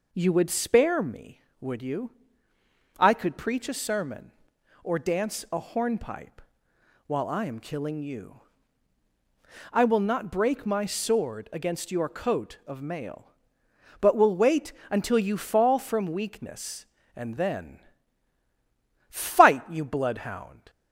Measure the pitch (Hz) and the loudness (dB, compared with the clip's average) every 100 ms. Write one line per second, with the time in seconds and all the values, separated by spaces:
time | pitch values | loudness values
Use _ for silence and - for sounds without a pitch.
0 | _ 190 180 175 175 - - 233 311 349 | _ 0 2 2 2 -2 4 6 6 0
1 | 160 98 - - _ _ 131 120 127 156 | -2 -6 -16 -20 _ _ -8 -8 -6 -6
2 | 247 _ _ _ _ _ _ _ _ - | -8 _ _ _ _ _ _ _ _ 4
3 | 190 - 175 - 226 247 - 254 - 214 | 4 4 -2 -4 -4 -4 -6 -8 -4 -4
4 | 151 110 - _ _ _ _ _ - 170 | -4 -10 -16 _ _ _ _ _ -4 -2
5 | 170 175 208 - - 170 - 226 240 226 | 0 -2 -2 -6 -6 -8 -4 -4 -2 -4
6 | - - - - - _ _ _ _ _ | -6 -12 -14 -20 -20 _ _ _ _ _
7 | - 143 110 165 202 113 - 147 147 151 | -6 -4 -2 -4 -6 -8 -8 -6 -6 -6
8 | 143 123 95 - _ _ _ _ _ _ | -8 -10 -12 -20 _ _ _ _ _ _
9 | _ _ _ _ _ - - 220 240 220 | _ _ _ _ _ -20 -4 2 4 4
10 | 202 247 214 185 226 277 208 202 208 - | 2 -2 -4 0 0 0 -2 -2 -2 -6
11 | - 226 143 107 107 160 175 170 - 180 | 0 0 0 -8 -10 -6 -4 -4 -4 -4
12 | 156 - 247 180 104 - - 135 147 170 | -4 -4 -2 -2 -4 -16 -14 -10 -8 -8
13 | 104 - - _ _ _ _ _ _ - | -8 -12 -20 _ _ _ _ _ _ 4
14 | 208 226 214 180 240 311 - - - 208 | 4 6 4 6 4 4 -2 -20 -2 -2
15 | - 240 196 208 - 220 240 262 - 220 | 2 2 2 -4 2 4 4 2 0 -2
16 | 185 170 214 - - - - - - _ | -2 -4 -6 -10 -14 -12 -12 -14 -18 _
17 | _ - 120 117 185 117 78 65 _ _ | _ -12 -10 -4 -2 -4 -10 -20 _ _
18 | _ _ _ _ _ _ _ _ _ _ | _ _ _ _ _ _ _ _ _ _
19 | _ - - - 302 135 - 160 139 143 | _ -12 -2 8 8 8 -4 -6 -4 -2
20 | 131 113 - 80 - 113 _ _ _ | -2 -2 -8 -12 -14 -20 _ _ _